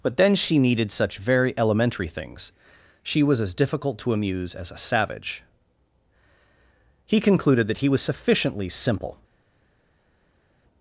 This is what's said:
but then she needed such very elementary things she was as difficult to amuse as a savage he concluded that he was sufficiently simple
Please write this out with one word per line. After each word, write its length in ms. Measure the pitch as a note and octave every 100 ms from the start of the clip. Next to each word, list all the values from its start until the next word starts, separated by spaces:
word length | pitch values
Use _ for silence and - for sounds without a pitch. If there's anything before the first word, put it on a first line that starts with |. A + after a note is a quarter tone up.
but 160 | C3 B2+
then 180 | G3
she 220 | G3+ - D#3
needed 320 | B2+ A2+ G#2+
such 260 | - G#2 -
very 360 | G2+ B2+ B2+ -
elementary 500 | A2+ G#2+ A#2+ - F2
things 440 | - C2+ - - _ _ _ _ _
she 200 | - D#3+
was 160 | C#3+ B2+
as 140 | G2+
difficult 440 | F2+ - D#3 C#3+ A2
to 140 | B2
amuse 420 | G#2+ G2+ F#2 F2+
as 160 | - F2+
a 60 | -
savage 680 | - A#2 G#2 G#1+ - - _ _ _ _ _ _ _ _ _ _ _ _ _ _ _ _
he 140 | _ G#3+
concluded 480 | G#3 F3+ D3 B2 G#2+
that 120 | A2
he 100 | C#3
was 120 | C3+
sufficiently 680 | - - - A3 C#3+ G#2 F#2
simple 480 | - - G2+ - - _ _ _ _ _ _ _ _ _ _ _ _ _ _ _ _